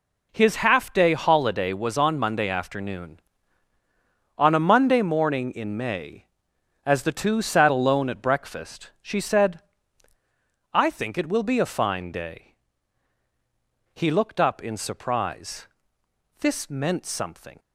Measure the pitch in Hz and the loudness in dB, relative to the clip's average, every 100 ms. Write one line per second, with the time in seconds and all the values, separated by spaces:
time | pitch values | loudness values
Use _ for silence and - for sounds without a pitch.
0 | _ _ _ - 220 - 220 254 - - | _ _ _ 2 2 4 2 2 0 2
1 | 170 156 - 160 123 101 92 95 117 110 | 4 4 2 2 2 -2 -2 -2 -4 0
2 | 151 156 110 110 104 92 90 104 101 92 | 0 0 -2 -2 -2 -4 -6 -10 -8 -10
3 | 85 80 _ _ _ _ _ _ _ _ | -12 -20 _ _ _ _ _ _ _ _
4 | _ _ _ - 147 160 165 214 262 254 | _ _ _ 2 2 4 4 4 4 2
5 | 190 156 156 139 127 - 107 104 123 95 | 2 0 0 -2 -4 -6 -6 -6 -4 -6
6 | 73 85 _ _ _ _ _ _ 139 143 | -8 -18 _ _ _ _ _ _ 0 0
7 | - - 202 220 - 175 151 131 131 139 | 0 -2 -2 -2 2 4 4 4 2 2
8 | 135 113 127 139 - - - - - _ | 0 -4 -2 -2 -2 -14 -14 -18 -20 _
9 | - 202 - 208 202 165 _ _ _ _ | -6 -6 0 2 2 0 _ _ _ _
10 | _ _ _ _ _ _ _ 180 302 - | _ _ _ _ _ _ _ 0 0 -2
11 | 110 107 160 214 214 254 170 - 107 92 | -6 -6 -2 -2 -2 -2 -2 0 -2 -2
12 | 90 87 82 82 _ _ _ _ _ _ | -6 -8 -10 -14 _ _ _ _ _ _
13 | _ _ _ _ _ _ _ _ _ - | _ _ _ _ _ _ _ _ _ -4
14 | 165 165 - - 151 - 113 110 - 101 | 0 0 -2 0 0 0 -10 -8 -8 -8
15 | - 120 95 - 92 - - _ _ _ | -4 -2 -2 -8 -14 -16 -18 _ _ _
16 | _ _ _ _ 294 285 - 135 147 180 | _ _ _ _ -4 -4 -8 -4 -2 -4
17 | - - 87 80 - - _ | -6 -8 -8 -8 -20 -20 _